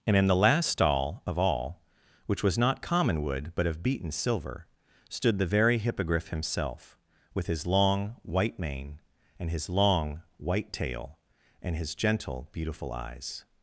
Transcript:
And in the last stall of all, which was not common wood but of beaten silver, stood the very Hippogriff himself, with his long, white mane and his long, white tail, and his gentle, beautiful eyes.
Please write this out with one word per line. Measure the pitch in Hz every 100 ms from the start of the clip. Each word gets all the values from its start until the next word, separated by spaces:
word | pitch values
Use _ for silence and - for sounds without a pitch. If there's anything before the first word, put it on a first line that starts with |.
| -
And |
in | 101 95
the |
last | 92 107 151 -
stall | - 82 69 67 92
of | - 82
all, | 92 64 65 87 _ _ _ _
which | - 98
was | 101 90
not | 123 -
common | - 175 147 80
wood | 73 67 78
but | 87 85
of | 80
beaten | 120 139 -
silver, | - 123 107 69 58 - _ _ _ _
stood | - 117 101
the |
very | 90 104 113 120
Hippogriff | 104 113 82 82 -
himself, | 80 76 - 71 60 - _ _ _ _
with | 98 87
his | 80 87
long, | 98 98 98 101 117
white | - 90 113 -
mane | 78 67 69 76 _ _ _ -
and | 85
his | 80 -
long, | 92 101 90 76 76 - _
white | 76 95 110
tail, | - 71 58 64 - _ _ _ _
and | -
his | 80 78
gentle, | - 107 110 - 65 65
beautiful | 87 78 78 67
eyes. | 60 58 64 - - _ _